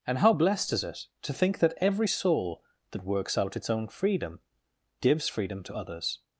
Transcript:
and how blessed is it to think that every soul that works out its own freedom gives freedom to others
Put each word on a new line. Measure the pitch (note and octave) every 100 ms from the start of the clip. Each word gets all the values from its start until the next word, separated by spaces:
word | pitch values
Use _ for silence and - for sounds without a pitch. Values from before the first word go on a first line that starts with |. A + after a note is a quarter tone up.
| -
and | B2+
how | G3+
blessed | E3 F3 G3+ -
is | G#2
it | F2+ - - _
to | -
think | - F#3 F#3+
that | E3 -
every | G3 G3 A3
soul | - F#3 C#3+ F2+ E2 _ _ _
that | G2+
works | F#2 G2 F#2+ -
out | G2 A2
its | -
own | A2 A2
freedom | - G3+ F#3 F2 E2 _ _ _ _ _ _
gives | B2+ D#3 -
freedom | - F#2+ G2
to | -
others | G#2+ F#2 E2+ - - _